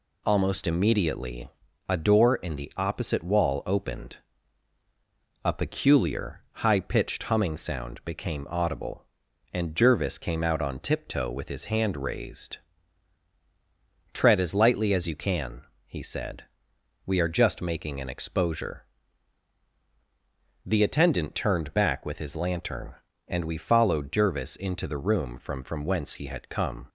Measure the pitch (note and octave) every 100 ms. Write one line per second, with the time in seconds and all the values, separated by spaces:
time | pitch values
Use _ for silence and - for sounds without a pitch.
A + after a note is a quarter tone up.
0 | _ _ A2+ G#2 F#2+ F#2+ F2+ E2+ G#2 G#2+
1 | D#2+ A1 B1+ A#1+ - _ _ _ - F2
2 | E2 G#2 A#2+ B2+ F2 D2 C#2+ - G2 -
3 | A#2 A2 F2 G#2 D#2 C#2 - G2 - A1+
4 | A#1 - _ _ _ _ _ _ _ _
5 | _ _ _ _ F#2 - D#2+ - C3 C#3+
6 | E2+ G#1+ A1+ - _ - A2+ G#2 - A#2
7 | - - - A2 F#2 D#2 - C2+ A#1+ A1
8 | - - F#2+ D2 C#2 F2 E2+ B1+ A1+ -
9 | _ _ _ _ _ F2+ E2+ D#2 A#2+ G#2+
10 | C#2+ - - E2 E2 D#2 C#2+ C2 - D#3
11 | - - B1 B1 - C#2 - A2 A2 D2+
12 | C2 A1 A1+ - - - _ _ _ _
13 | _ _ _ _ _ _ _ _ _ _
14 | _ - B2+ G2 F2 G2 A#2 G#2 G#2+ F#2
15 | E2+ D#2 G2+ F2 B1 A#1+ - _ _ D#2
16 | C2+ C#2 A1 G#1 - _ _ _ _ _
17 | - F#2 E2+ E2+ A2+ - F2 E2 D#2+ C#2
18 | C2 B1+ - G2+ F2 D#2 G#1+ - _ _
19 | _ _ _ _ _ _ _ _ _ _
20 | _ _ _ _ _ _ - G#2+ G#2 D3
21 | F3 G2+ D#2 - A2 F2+ D2+ - F#2+ C2+
22 | D2+ D2 D2+ D2+ F2+ F2 - B1 G#1+ -
23 | _ _ _ F2 E2 D#2+ - A#2 A2 D#2
24 | C#2+ G#2 G#2 D2 B1+ - F#2+ F2+ C#2+ D2
25 | E2 G#2 C2+ B1 - C2+ - D#2 D2 F#2
26 | C#2+ - C#2 C2+ - - E2 A1+ A#1